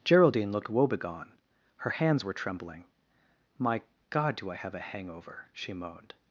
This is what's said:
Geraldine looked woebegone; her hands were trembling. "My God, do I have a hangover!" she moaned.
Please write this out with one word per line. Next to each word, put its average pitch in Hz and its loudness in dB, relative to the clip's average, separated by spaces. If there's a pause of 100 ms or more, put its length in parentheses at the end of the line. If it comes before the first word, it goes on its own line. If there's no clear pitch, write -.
Geraldine 131 6
looked 104 -4
woebegone; 107 0 (440)
her - -4
hands 151 2
were 98 -4
trembling. 87 -8 (720)
"My 117 0 (280)
God, 151 0
do 95 -8
I 90 -8
have 95 -10
a 90 -10
hangover!" 87 -12
she - -10
moaned. 87 -12 (180)